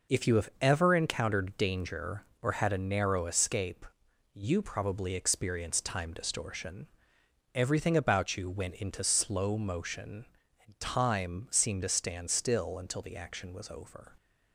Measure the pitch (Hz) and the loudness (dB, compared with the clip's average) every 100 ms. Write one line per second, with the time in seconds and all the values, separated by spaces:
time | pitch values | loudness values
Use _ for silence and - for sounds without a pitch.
0 | _ 131 - 113 - - 135 147 180 175 | _ 2 6 4 4 2 4 6 6 6
1 | 160 - 113 101 92 - 101 92 85 80 | 2 0 2 2 0 0 0 0 -4 -6
2 | 80 101 - _ - - 104 95 95 101 | -6 -8 -12 _ -4 0 0 0 0 0
3 | 101 95 85 - - 110 90 - - _ | 2 2 0 0 2 0 -4 -8 -18 _
4 | _ _ _ 101 101 196 208 - 101 95 | _ _ _ -8 2 2 2 -2 -2 -2
5 | 92 92 - - 95 90 82 - - 95 | -2 -2 0 0 0 -2 -2 -2 -2 -4
6 | 82 82 - - - - 87 95 147 _ | -6 -6 -6 -6 -8 -8 -10 -10 -16 _
7 | _ _ _ _ _ 123 127 151 170 165 | _ _ _ _ _ -2 2 4 4 4
8 | 120 98 90 - 90 95 92 - 98 - | 6 4 2 -4 -4 -2 -4 -4 -6 -2
9 | 98 - - 95 101 107 101 87 - - | 0 2 2 0 0 0 -2 -4 -4 -8
10 | 107 104 - _ _ _ - - - 127 | -8 -12 -14 _ _ _ -20 -10 -2 2
11 | 123 101 90 87 123 - - 98 92 - | 2 2 -2 -6 0 0 2 0 0 0
12 | - 87 87 - - 113 85 90 90 104 | -2 -6 -2 -2 2 0 0 -8 -8 -10
13 | - 90 85 - 92 90 - - - - | -10 -12 -10 -10 -10 -12 -12 -12 -12 -16
14 | - - _ _ _ | -20 -20 _ _ _